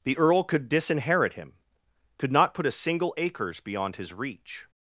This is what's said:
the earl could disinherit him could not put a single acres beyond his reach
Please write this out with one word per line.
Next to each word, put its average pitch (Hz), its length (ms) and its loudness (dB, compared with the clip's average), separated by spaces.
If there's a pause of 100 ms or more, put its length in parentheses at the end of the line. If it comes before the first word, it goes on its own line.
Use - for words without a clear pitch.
the 135 140 0
earl 165 260 6
could 147 260 -2
disinherit 151 640 2
him 76 200 -14 (640)
could 127 140 -2
not 160 220 4
put 156 120 -4
a 123 60 2
single 170 460 -2
acres 156 420 -6
beyond 98 360 -6
his 87 180 -10
reach - 540 -12 (240)